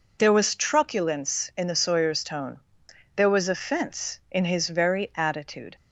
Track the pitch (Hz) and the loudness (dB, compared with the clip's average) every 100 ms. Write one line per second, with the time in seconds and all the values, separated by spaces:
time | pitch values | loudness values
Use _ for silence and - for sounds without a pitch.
0 | _ _ 214 208 208 - - 302 302 220 | _ _ 4 6 2 -2 0 2 2 -2
1 | 165 147 139 - - - 175 165 - 170 | -2 -2 -4 -4 -6 -4 -2 0 0 2
2 | 160 151 - 151 131 120 _ _ _ - | 2 0 -4 -6 -8 -12 _ _ _ -20
3 | _ - 202 196 180 180 - 311 117 - | _ 2 4 4 2 -4 -2 -2 -2 -6
4 | - - _ 185 175 175 160 170 175 190 | -10 -10 _ -2 0 0 -2 0 2 0
5 | 202 - 160 151 147 139 107 - _ | -4 -2 -2 -2 -10 -14 -16 -18 _